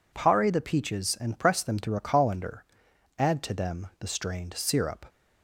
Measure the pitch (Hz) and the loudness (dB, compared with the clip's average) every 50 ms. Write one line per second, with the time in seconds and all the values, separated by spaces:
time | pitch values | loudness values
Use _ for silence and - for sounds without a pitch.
0 | _ _ _ - - 160 185 208 214 208 175 160 - - - 147 113 - 107 98 | _ _ _ 2 4 4 6 6 4 2 2 0 -2 0 0 0 0 0 -4 -4
1 | 95 - - - 120 117 113 - - - 185 - - - 110 104 - 110 107 101 | -2 -4 -4 -2 -4 -6 -4 2 2 2 2 2 -2 -2 -2 -2 0 0 -2 -2
2 | - - - 143 143 117 95 92 90 85 - - - _ _ _ _ _ _ _ | 0 2 4 4 4 4 0 -2 -4 -8 -8 -12 -20 _ _ _ _ _ _ _
3 | _ _ _ - 131 156 165 143 - - 101 95 92 90 85 87 92 92 _ _ | _ _ _ 0 2 2 2 0 -2 -4 -2 -2 -2 -2 -2 -6 -8 -10 _ _
4 | - 104 - - - - 92 90 87 87 - - - - - 139 90 76 - - | -10 -8 -6 -4 -4 -4 -4 -4 -6 -8 -8 -4 -2 0 2 2 0 0 -4 -8
5 | - - _ _ _ _ _ _ | -16 -20 _ _ _ _ _ _